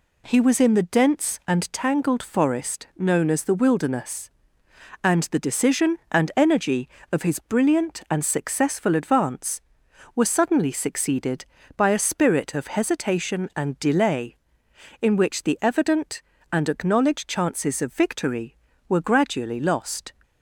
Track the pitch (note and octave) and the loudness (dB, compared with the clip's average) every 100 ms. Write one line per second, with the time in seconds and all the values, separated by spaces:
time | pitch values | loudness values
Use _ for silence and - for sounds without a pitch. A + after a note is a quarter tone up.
0 | _ _ - B3 B3 A#3+ B3+ G#3+ F3+ A#3+ | _ _ 0 2 4 4 4 4 2 4
1 | C4 D4+ - - - F3+ - - C4 C#4+ | 4 2 -4 -8 -2 0 -2 -4 -2 0
2 | C4+ B3 - - C#3+ B2 - - - - | 0 -2 -2 0 0 0 -6 -10 -14 -4
3 | F#3 F3 D#3 D#3 - F#3+ C4 A#3+ C3+ B2+ | 0 2 2 0 0 2 2 2 0 -4
4 | - - - _ _ _ _ _ - - | -6 -14 -14 _ _ _ _ _ -20 -2
5 | F#3 F3 - D3+ C#3+ - B3+ C4+ E4 E4 | 2 2 2 -2 -2 0 0 2 0 -2
6 | _ E3 D#3+ - D#4 D4 D#3+ B2+ B2 - | _ 0 2 2 4 2 0 -4 -4 -16
7 | - E3 F3 D3+ _ A#3 C4+ D#4 E4 - | -6 -2 -2 -4 _ 2 4 2 0 -8
8 | - D#3 D3+ D3 - - F3+ - G3+ D#3+ | -4 -4 -2 -4 -6 -2 -2 0 0 0
9 | D3 C4+ D#3 B2+ - - _ _ _ _ | 2 0 0 -4 -10 -10 _ _ _ _
10 | - - A3+ - E4+ D#4 D3 - D3 - | -8 -2 0 2 2 2 0 -2 -6 -4
11 | - C3 C3 C3 - _ - - G3+ G#3 | -2 -2 -2 -6 -10 _ -20 0 2 2
12 | - - D4 D#3 - C#3+ - - A3 E4+ | -2 2 2 2 -2 -8 -4 -4 -2 -2
13 | - F#3 - F#3+ F#3 - C#3+ C3+ D3 D#3 | -2 -2 -2 -6 -6 -4 -6 -2 0 2
14 | A3 C#3 A#2+ _ _ _ _ _ - - | 2 0 -6 _ _ _ _ _ -20 -4
15 | A3+ G3+ F#3 - - D3 A3+ B3 D#4 D#4 | 0 2 2 0 -4 0 0 0 0 0
16 | - - _ _ _ E3 D3+ D3+ F3+ A3 | -2 -14 _ _ _ -2 -2 -2 0 2
17 | C4+ D4+ - - E3+ - D3 C3 C3+ - | 2 -2 -6 -4 -4 -2 -6 -4 -6 -2
18 | F4 - C#3 A#2+ A#2 _ _ _ _ F3+ | -2 -2 -4 -4 -8 _ _ _ _ -2
19 | F3 B3 C#4+ C3+ A#2 A#2+ D#3+ D3 - - | 2 0 0 -4 -6 -4 -2 -2 -4 -12
20 | - _ _ _ | -12 _ _ _